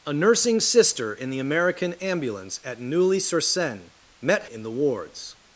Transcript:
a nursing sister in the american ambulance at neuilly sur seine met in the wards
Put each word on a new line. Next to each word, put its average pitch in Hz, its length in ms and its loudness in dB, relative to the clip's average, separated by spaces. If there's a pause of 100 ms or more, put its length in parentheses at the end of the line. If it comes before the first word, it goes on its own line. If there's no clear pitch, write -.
a 147 100 -6
nursing 220 460 4
sister 127 540 4
in 127 160 -8
the 131 80 -4
american 170 640 0
ambulance 127 640 -4
at 123 180 -12
neuilly 180 380 2
sur 175 200 0
seine 123 520 -2 (280)
met 175 280 0
in 113 160 -14
the 110 80 -8
wards 120 640 -4 (200)